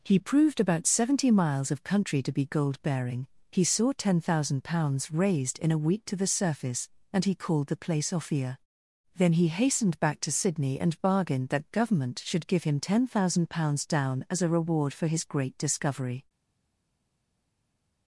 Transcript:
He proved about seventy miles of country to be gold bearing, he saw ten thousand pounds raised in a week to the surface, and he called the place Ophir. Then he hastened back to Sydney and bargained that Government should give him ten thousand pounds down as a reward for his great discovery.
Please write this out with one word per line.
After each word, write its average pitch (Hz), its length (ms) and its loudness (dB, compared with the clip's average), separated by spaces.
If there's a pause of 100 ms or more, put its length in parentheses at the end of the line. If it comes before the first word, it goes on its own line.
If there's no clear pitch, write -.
He 196 140 4
proved 285 420 4
about 180 280 0
seventy 254 420 2
miles 151 400 4
of 143 140 -2
country 185 400 0
to - 80 -2
be 139 140 0
gold 143 360 -2
bearing, 127 460 -4 (240)
he 190 120 2
saw 233 300 0
ten 190 260 0
thousand 151 440 0
pounds 147 480 -2
raised 160 480 0
in 160 120 0
a 160 60 0
week 160 280 0
to - 100 -6
the 185 100 -2
surface, 147 640 -2 (240)
and 190 100 2
he 196 120 0
called 147 320 -2
the 160 80 -2
place 151 360 -4
Ophir. 139 460 -4 (580)
Then 175 180 4
he 170 160 4
hastened 196 500 0
back 151 220 0
to 151 100 -6
Sydney 143 480 -2
and 175 240 0
bargained 165 460 0
that 143 220 -2
Government 160 540 0
should - 220 -4
give 175 160 0
him 147 160 0
ten 233 300 0
thousand 180 420 0
pounds 151 360 -2
down 135 440 -2
as 170 120 -2
a 175 60 0
reward 160 460 0
for 170 140 -4
his 156 180 -2
great 135 320 -4
discovery. 131 680 -4 (1900)